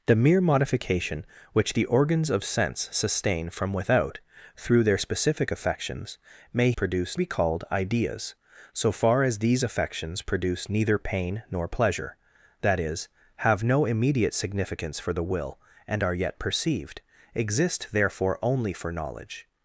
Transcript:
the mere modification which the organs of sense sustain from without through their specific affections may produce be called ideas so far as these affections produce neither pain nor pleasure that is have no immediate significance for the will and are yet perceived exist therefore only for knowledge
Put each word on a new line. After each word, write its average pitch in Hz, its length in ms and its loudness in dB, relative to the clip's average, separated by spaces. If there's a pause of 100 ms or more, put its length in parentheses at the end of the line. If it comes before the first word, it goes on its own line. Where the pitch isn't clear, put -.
the 117 80 6
mere 151 260 6
modification 131 840 0 (280)
which - 200 2
the 113 120 2
organs 156 460 2
of 101 120 0
sense - 480 -2
sustain 87 600 -2
from 98 200 -4
without 92 480 0 (380)
through 120 260 4
their 101 140 6
specific - 540 0
affections - 680 -4 (340)
may 123 200 4
produce 92 480 -2
be 180 100 0
called 85 460 0
ideas 98 640 -2 (360)
so - 200 0
far 120 320 4
as 120 160 0
these 123 240 2
affections 85 580 -4
produce 90 480 -2
neither 104 300 2
pain 95 500 -4
nor 87 180 -4
pleasure 95 500 -2 (440)
that 95 180 2
is 80 300 -4 (280)
have 107 260 2
no 131 220 2
immediate 113 500 0
significance 95 640 -4
for - 140 -4
the 85 100 -2
will 85 360 -4 (280)
and 104 160 -2
are 90 120 0
yet 90 240 -4
perceived 101 600 -4 (320)
exist 117 580 -2
therefore 95 520 2
only 120 300 0
for 85 180 -6
knowledge 69 560 -10 (180)